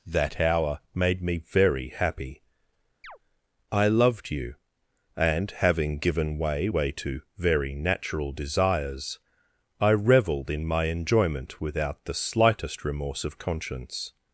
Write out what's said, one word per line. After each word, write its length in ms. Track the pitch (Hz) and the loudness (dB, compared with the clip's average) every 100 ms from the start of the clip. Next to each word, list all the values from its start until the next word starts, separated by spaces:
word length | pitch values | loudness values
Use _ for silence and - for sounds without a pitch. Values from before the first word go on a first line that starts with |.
That 340 | - 82 73 - | 0 0 0 2
hour 380 | 80 82 76 71 _ | 2 4 0 -4 _
made 260 | 90 90 92 | 0 0 2
me 160 | 87 85 | -2 -4
very 520 | - 95 95 65 65 | 0 4 4 4 -6
happy: 520 | - 87 - 67 73 _ _ _ _ _ _ - - _ _ _ _ _ | -2 -2 -2 -10 -10 _ _ _ _ _ _ -20 -20 _ _ _ _ _
I 160 | 104 107 | 2 4
loved 420 | 110 123 117 - | 6 4 2 -6
you, 260 | 73 60 - _ _ _ _ _ | -6 -6 -12 _ _ _ _ _
and 340 | - 82 78 101 | 0 2 2 -2
having 500 | - 90 82 76 73 | 2 2 2 -2 0
given 380 | 87 80 78 76 | 0 0 -2 -2
way 320 | 78 73 98 | -2 -2 0
way 260 | 85 71 | 0 -2
to 280 | - 69 65 _ - | -4 -6 -6 _ -2
very 380 | 87 78 69 | 2 2 0
natural 580 | 69 78 95 - 78 71 | -4 -2 -2 -4 -6 -4
desires, 840 | 65 71 92 95 85 69 67 - - _ _ _ _ _ _ | -6 -4 0 2 2 -2 -8 -10 -14 _ _ _ _ _ _
I 80 | 104 | 2
revelled 580 | 107 104 131 87 71 67 | 4 6 4 4 -4 -2
in 160 | 76 | -4
my 220 | 80 82 80 | -2 0 0
enjoyment 760 | 85 82 113 87 69 65 - | -2 2 4 4 -2 -8 -8
without 460 | 80 76 73 - - | -6 -2 -4 -6 -8
the 80 | |
slightest 720 | - - 113 113 107 69 - - | -8 -4 4 4 4 -6 -4 -4
remorse 380 | 73 71 69 | -4 -6 -6
of 120 | 78 - | -8 -6
conscience. 800 | - 80 - 65 62 - - _ _ | -6 -4 -6 -10 -8 -10 -12 _ _